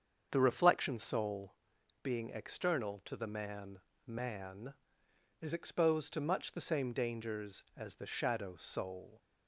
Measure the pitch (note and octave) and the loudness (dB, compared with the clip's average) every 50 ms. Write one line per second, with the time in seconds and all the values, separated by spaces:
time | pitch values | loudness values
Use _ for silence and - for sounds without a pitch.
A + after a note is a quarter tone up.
0 | _ _ _ _ _ _ - C3+ B2+ B2+ - - F3 F3 - - - - C3 A2 | _ _ _ _ _ _ 4 6 6 6 6 8 8 8 8 8 0 -2 -2 -2
1 | - - - A#2 G#2+ G#2 G2+ G2 G2 F2+ _ _ _ _ _ _ _ _ _ _ | -2 0 0 0 2 0 -2 -4 -6 -8 _ _ _ _ _ _ _ _ _ _
2 | _ C3+ B2 A#2 A2+ - - A2+ - - - - - F3+ E3+ C#3 A2 G#2 G2+ G2+ | _ -2 -2 -2 -2 -4 -6 -8 -8 -8 -6 -2 0 2 2 2 0 -2 -4 -6
3 | _ - C3 G2 A2+ G#2 G#2+ G#2+ G#2 G2+ G#2 G2+ G2+ G2 G2 F#2 _ _ _ _ | _ -10 -4 -4 -4 -4 -2 -4 -4 -4 -6 -6 -8 -10 -10 -12 _ _ _ _
4 | _ - A2+ A#2 B2+ B2 A2 G2 F#2+ F#2+ F#2+ G2 A2+ C#3 C#3+ _ _ _ _ _ | _ -6 -4 -2 -2 -2 -4 -4 -8 -8 -8 -8 -10 -10 -12 _ _ _ _ _
5 | _ _ _ _ _ _ _ _ - D3+ D3 E3+ - - - - E3 D#3+ D#3 D#3 | _ _ _ _ _ _ _ _ -4 -4 -4 -4 -4 -4 2 4 6 6 6 4
6 | D3 - - E3 C#3+ D#3 F#3 - - - - - - - E3 C#3+ C3+ B2 A#2 C3+ | 0 -2 -4 -2 0 0 0 0 -2 -6 -8 -6 -2 0 0 0 0 0 0 0
7 | B2 A#2+ A#2 A#2 A2+ A2+ G#2+ G#2+ G#2 G#2 G2 - - - - - A#2 G#2 - - | 0 0 0 -4 -4 -4 -4 -4 -4 -6 -8 -12 -14 -16 -12 -10 -10 -10 -8 -10
8 | G#2 - - - - C3 A#2 A2 G#2 F#2 F2+ F2 - - - B2 G2 F#2+ F#2 F#2 | -8 -6 -4 0 2 2 2 0 -2 -6 -8 -10 -10 -4 -2 -2 -2 -2 -6 -8
9 | F#2 F#2+ G#2 - _ _ _ _ _ | -12 -14 -18 -20 _ _ _ _ _